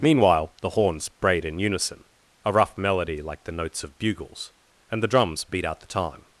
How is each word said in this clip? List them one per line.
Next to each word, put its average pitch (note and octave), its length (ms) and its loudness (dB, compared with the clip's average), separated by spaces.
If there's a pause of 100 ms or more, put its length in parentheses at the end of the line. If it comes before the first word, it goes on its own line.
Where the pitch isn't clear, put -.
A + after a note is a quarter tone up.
Meanwhile, G2 520 4 (100)
the F#2 80 -2
horns F#2 380 0
brayed F2+ 360 0
in D#2+ 140 -6
unison, G2 460 -4 (380)
a G#2+ 80 -2
rough G#2 240 2
melody F2+ 460 -2
like D2+ 220 -12
the - 80 -10
notes E2 320 -6
of C#2+ 160 -18
bugles, - 520 -6 (380)
and A2+ 140 -2
the A2+ 40 -2
drums G#2+ 380 0
beat F2 200 -4
out D#2 140 -6
the - 220 -6
time. D#2+ 240 -8 (160)